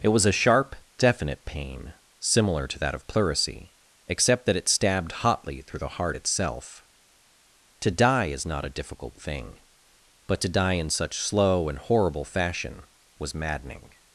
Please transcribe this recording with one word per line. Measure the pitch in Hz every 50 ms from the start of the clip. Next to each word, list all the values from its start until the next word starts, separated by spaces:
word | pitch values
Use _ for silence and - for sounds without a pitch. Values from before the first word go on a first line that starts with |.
It | - 107
was | 107 113 98
a | 104
sharp, | 95 - - 123 117 135 139 - - - - _ _
definite | - 123 123 120 - - 73 67 - _
pain, | - - 73 71 67 67 - - - - _ _ _ _ _
similar | - - - 117 107 101 82 76 69
to | 65 - -
that | - 71 -
of | - -
pleurisy, | - - 110 104 85 71 - - - - - - - _ _ _ _ _ _ _
except | - 90 - - - 123 120 -
that | - 95
it | 92 -
stabbed | - - - - 98 95 92 85 80
hotly | - - - 120 95 - - 71 71 67
through | - - - -
the | -
heart | - - - 90 85 73
itself. | 69 - - - - 95 78 60 64 - - - - _ _ _ _ _ _ _ _ _ _ _ _ _ _ _ _ _ _ _ _
To | -
die | 107 87 - 117 123 135 127 104
is | 78 69 67 -
not | 82 78 71 -
a | 69
difficult | 65 76 73 - - - 69 60 - -
thing, | - 78 76 67 55 50 - - _ _ _ _ _ _ _ _ _ _ _ _ _
but | - 98 -
to | -
die | 95 82 98 92 92 92
in | 87 80 78
such | - - 85 78 -
slow | - - - 104 101 101 95 92 90 82
and | 76 71
horrible | 67 - - 117 113 98 85 71 73 69
fashion | - - 92 87 87 87 - - - - - - _ _ _ _ _ _
was | _ 78 73 -
maddening. | 78 80 78 76 69 64 64 58 - - - - _ _ _